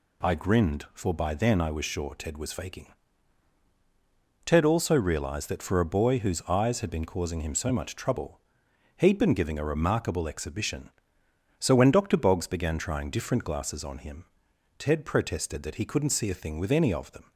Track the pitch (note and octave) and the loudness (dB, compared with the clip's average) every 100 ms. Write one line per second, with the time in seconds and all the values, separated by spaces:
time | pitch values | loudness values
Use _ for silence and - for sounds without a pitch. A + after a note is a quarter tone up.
0 | _ _ F2+ E2 F2+ A2+ F#2 D2 - - | _ _ -2 0 2 4 4 0 -10 -8
1 | G2 D#2+ D#2 D#2 A2+ G2 D#2+ D#2 - - | -6 -2 -4 0 2 2 0 -4 -6 -6
2 | C#2+ C2 E2 D2+ D2+ - F2 - - _ | -8 -8 -12 -8 -10 -8 -10 -12 -20 _
3 | _ _ _ _ _ _ _ _ _ _ | _ _ _ _ _ _ _ _ _ _
4 | _ _ _ _ - E3+ D3+ E3 - D3+ | _ _ _ _ 4 6 6 2 4 2
5 | F2+ D#2 C#2 D2 - F#2 - F2+ E2 G2 | 4 0 -2 -6 -6 -8 0 2 2 2
6 | A#2+ C3 G2 E2 - F#2 A2+ A#2+ F2+ E2 | 2 2 0 -2 0 0 0 -2 -4 -6
7 | D#2+ F#2+ F2 E2 D#2 C#2+ - A2 C#2+ - | -6 -4 -4 -4 -4 -4 -2 -2 -4 -6
8 | - B2+ C#2+ _ _ _ _ _ _ _ | -4 -4 -6 _ _ _ _ _ _ _
9 | F3+ G3+ A3 F#2+ D#2 D2+ D2+ D2+ E2 A2+ | 2 4 2 2 0 -2 -2 0 0 0
10 | - F2+ D#2+ - - D2+ - C#2 C2 _ | -2 -4 -4 -8 -10 -6 -6 -8 -14 _
11 | _ _ _ _ _ _ - C3 B2+ F#3+ | _ _ _ _ _ _ 4 8 8 6
12 | G3 F3 G2+ F#2 - F2 E2 D#2+ - D2 | 4 4 4 4 0 -4 -2 -2 -4 -4
13 | D2 A2+ - B2 - C#2+ - D2+ D2 C2 | -4 -6 -2 -4 -2 -6 -6 -8 -10 -10
14 | D2 D2 - _ _ _ _ _ C3+ D#3 | -12 -14 -18 _ _ _ _ _ 0 0
15 | C#3+ B2+ - D#2 - D#2 D2 - G#2+ D3 | 2 0 0 -6 -6 -6 -8 -6 -2 0
16 | D3 - G#2+ F2+ E2 D#2 G2 D3 D3+ D2+ | 0 -2 -2 -4 -6 -4 0 2 2 0
17 | C2+ - - | -6 -18 -20